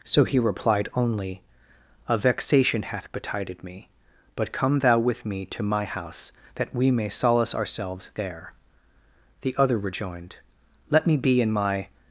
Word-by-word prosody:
so - - +8
he 130 - +1
replied 105 -2 +1
only, 105 -7 -2 0.6
"A 120 - +2
vexation 125 0 +3
hath - - -8
betided 90 -3 -6
me; 90 +1 -14 0.4
but - - -3
come 140 +2 +1
thou 125 -3 +5
with 120 0 0
me 95 -2 -5
to 110 - -6
my 105 0 0
house, 95 - -7 0.2
that - - -4
we 130 +2 +3
may 115 -5 0
solace 120 +2 +3
ourselves 95 -2 -4
there." 90 -6 -8 0.9
The 130 -1 -3
other 135 -3 +4
rejoined, 90 -3 -7 0.5
"Let 155 0 +4
me 155 -2 +4
be 130 -2 +3
in 115 -3 +2
my 100 -2 -1
110 Hz, 155 wpm, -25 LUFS, 95-125 Hz, 0.9 s, so